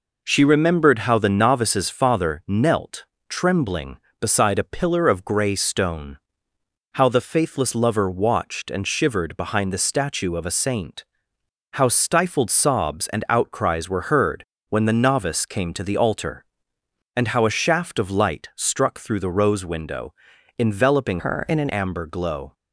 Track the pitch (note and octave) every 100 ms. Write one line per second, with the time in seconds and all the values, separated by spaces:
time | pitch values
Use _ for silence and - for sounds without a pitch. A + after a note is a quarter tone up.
0 | _ _ - - C#3+ D3+ E3 F3 D3+ A2+
1 | A2+ A2+ G#2 G2 A2+ C3 A2 G#2 E2+ -
2 | C3 A2+ E2+ D#2 - G2+ D3+ B2 - -
3 | - _ _ - F3+ F3+ A2 E2+ C2+ C2+
4 | _ _ A2 - G#2+ G2+ - - F3 E3+
5 | E3 F#2+ - G#2 G#2 G2 - - F#2 D#2+
6 | C#2+ C#2+ _ _ _ _ _ _ _ -
7 | C3 A#2+ - E3 E3 - B2+ A#2 A#2 G#2+
8 | F#2+ F2+ G#2+ G#2 - - - F#2+ F#2+ -
9 | D#3 G#2 E2 - F2 G#2 F#2+ F#2 - C#3+
10 | C#3 - F#2+ E2+ E2+ - C3+ A#2+ D2 -
11 | - _ _ _ _ _ _ - B2+ -
12 | - E3+ F3+ - A#2 - D3+ B2 D#2 D2+
13 | - G#2+ - A#2+ - - F#2+ E2 F2 F#2
14 | - D3 F2+ - - _ _ G#2+ A2 A2+
15 | C3 C3+ F2+ - - A2 F2 E2 G2 G2+
16 | A2+ G#2 D#2+ C2 _ _ _ _ _ _
17 | _ - A2+ B2 A2 - - E3 F3 -
18 | F#2+ G2 G#2 D2 - - - - C3+ -
19 | - G#2 F#2 F2+ G#2 G#2 F2+ E2 D2+ C2+
20 | A#1+ _ - _ _ - A2+ G2 B2+ C#3+
21 | B2+ F2+ - - - D#3 D3 G2+ F#2+ E2+
22 | D#2 F2 F2 D2 C#2 _ _